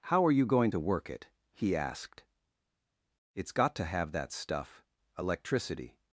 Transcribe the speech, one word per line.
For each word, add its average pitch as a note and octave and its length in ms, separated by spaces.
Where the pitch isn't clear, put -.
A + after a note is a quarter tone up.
"How F3+ 240
are D#3+ 60
you C3+ 140
going A#2 260
to F#2 100
work E2+ 320
it?" - 180
he F#2+ 240
asked. - 460
"It's - 180
got B2+ 240
to G#2 80
have E2+ 280
that D2+ 200
stuff, - 520
electricity." F2+ 800